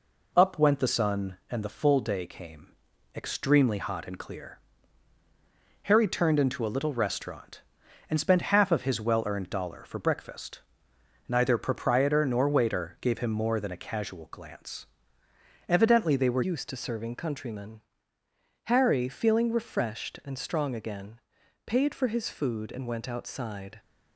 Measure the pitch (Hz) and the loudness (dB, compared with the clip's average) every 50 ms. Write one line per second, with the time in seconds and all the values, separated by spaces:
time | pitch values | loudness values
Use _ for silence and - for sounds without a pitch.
0 | _ _ _ _ _ _ _ 180 190 185 - - 151 147 143 135 135 117 - - | _ _ _ _ _ _ _ 4 4 4 4 4 4 4 4 4 0 0 2 0
1 | 107 104 101 101 98 95 90 _ _ _ - 113 101 104 - - - 147 143 135 | 0 0 0 -2 -4 -6 -8 _ _ _ -6 -4 -4 -6 -6 2 4 4 4 4
2 | 110 117 101 95 90 - - - 90 78 78 76 - - _ _ _ _ _ _ | 2 0 -2 -4 -4 -8 -10 -12 -12 -12 -12 -16 -20 -20 _ _ _ _ _ _
3 | _ _ _ - - - - - - 131 147 147 139 120 107 98 - - 95 85 | _ _ _ -10 -8 -8 -8 -6 2 4 6 6 6 4 2 -2 -4 -6 -6 -6
4 | - 92 92 92 - - - 151 139 - - _ _ _ _ _ _ _ _ _ | -8 -10 -10 -12 -10 -12 -10 -12 -12 -16 -18 _ _ _ _ _ _ _ _ _
5 | _ _ _ _ _ _ _ _ _ _ _ _ _ _ _ _ _ - 202 226 | _ _ _ _ _ _ _ _ _ _ _ _ _ _ _ _ _ 4 4 6
6 | 226 185 - - 175 160 156 147 139 131 - - 117 107 107 135 - 151 135 117 | 6 2 2 2 2 4 4 4 4 2 2 0 -2 -2 0 -2 -2 -2 0 0
7 | 110 95 - - - - 82 76 - - - - _ _ _ _ _ - - - | 0 0 0 -6 -8 -10 -10 -12 -14 -20 -20 -20 _ _ _ _ _ -20 -20 -20
8 | - _ 160 156 - - 185 180 - - 202 208 202 - 175 131 - 135 120 107 | -4 _ -2 0 4 4 4 4 4 2 4 4 4 4 2 0 2 -2 -2 0
9 | 107 113 113 113 - 104 101 101 95 - - 98 92 87 78 67 - - - 104 | 0 2 2 2 0 0 -2 -2 -4 -4 -4 -4 -4 -4 -8 -12 -14 -10 -10 -2
10 | - 165 147 - - - - - - - - - _ _ _ _ _ _ _ _ | -2 -2 -2 -2 -6 -14 -14 -12 -14 -14 -16 -18 _ _ _ _ _ _ _ _
11 | _ _ _ _ _ - 123 123 123 127 123 113 - - 127 - - 135 120 131 | _ _ _ _ _ -2 0 2 4 4 2 2 2 -4 -4 0 0 2 2 4
12 | 139 143 147 151 151 135 120 120 135 147 147 139 120 110 101 92 87 85 - _ | 2 2 2 0 0 0 0 0 0 2 2 2 2 2 0 -2 -4 -6 -12 _
13 | - 127 117 - 123 113 110 107 110 113 113 110 101 95 90 - - - - 107 | -2 -2 0 0 -2 -2 -2 0 0 0 0 -2 -2 -4 -8 -8 -8 -6 -4 -4
14 | 104 - 95 85 80 - - - 82 76 78 - _ - - - - _ _ _ | -4 -6 -8 -12 -14 -14 -14 -16 -14 -16 -16 -16 _ -14 -14 -14 -16 _ _ _
15 | _ _ _ _ _ _ _ _ _ _ _ _ _ - 175 180 220 208 233 233 | _ _ _ _ _ _ _ _ _ _ _ _ _ 0 4 4 6 6 6 4
16 | 208 170 143 123 131 123 120 131 123 185 175 - - - - - - - 117 107 | 6 2 2 4 4 2 2 2 0 0 -2 -4 -6 -10 -10 -8 -6 -6 -6 -4
17 | 110 117 120 - - 165 143 - - 123 107 101 101 107 110 107 _ _ _ _ | -4 -6 -6 -4 -4 -4 -6 -4 -6 -8 -8 -8 -10 -10 -14 -18 _ _ _ _
18 | _ _ _ _ _ _ _ _ _ _ _ _ _ - 233 254 269 226 151 127 | _ _ _ _ _ _ _ _ _ _ _ _ _ 2 2 4 4 4 4 2
19 | 123 131 - - - 220 214 226 233 233 226 233 220 - - 202 - 110 107 - | 0 -2 -4 0 2 2 4 4 2 2 0 -2 -4 -2 -2 -2 -2 -2 -4 -8
20 | - - - - - 143 135 - - - - 160 147 139 123 113 - 113 104 101 | -10 -10 -12 -12 -8 -8 -8 -8 -6 -2 0 0 0 0 -2 -4 -6 -6 -8 -8
21 | 98 104 113 - _ _ _ _ _ _ _ _ _ - 220 254 277 294 - - | -10 -12 -16 -20 _ _ _ _ _ _ _ _ _ 0 2 2 2 2 0 0
22 | 269 226 214 240 220 - - - 147 127 113 107 110 107 - 131 131 120 117 113 | -2 0 0 -2 -4 -4 -6 -4 -2 -2 -2 -2 -6 -6 -6 -6 -4 -4 -4 -4
23 | 113 127 120 120 - - - - 123 113 104 101 98 98 - - _ _ _ _ | -4 -6 -6 -6 -8 -8 -8 -6 -6 -6 -6 -8 -10 -12 -14 -16 _ _ _ _
24 | _ _ _ | _ _ _